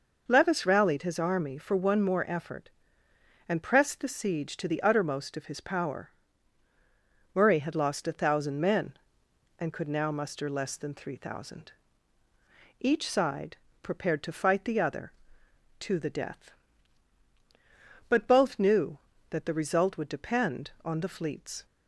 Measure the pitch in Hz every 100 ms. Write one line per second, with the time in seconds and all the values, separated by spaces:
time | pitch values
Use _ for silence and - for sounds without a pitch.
0 | _ _ - 247 330 311 185 196 202 143
1 | 180 165 170 185 147 135 - 196 190 208
2 | 196 185 - 170 - - - _ _ _
3 | _ _ _ _ - 170 - 262 285 -
4 | 277 - 202 160 139 - 170 160 208 226
5 | 165 139 - 156 - - - 185 170 -
6 | - _ _ _ _ _ _ _ _ _
7 | _ _ _ 185 214 160 147 156 143 143
8 | 165 160 156 151 147 143 175 208 143 -
9 | _ _ _ _ _ _ 165 - 151 151
10 | 156 147 143 - 147 139 135 - 147 143
11 | - 135 - - - - 160 _ _ _
12 | _ _ _ _ _ _ - _ 254 302
13 | - - 160 143 151 - _ _ - 175
14 | 185 156 - - 190 196 - 220 160 -
15 | - _ - - _ _ _ _ - 180
16 | 147 139 - - - _ _ _ _ _
17 | _ _ _ _ _ _ _ _ - -
18 | - 233 - 262 262 - 196 214 147 151
19 | _ _ _ 160 - 156 151 170 190 175
20 | 151 147 - 240 208 123 143 - 165 160
21 | 180 - 160 - - - - _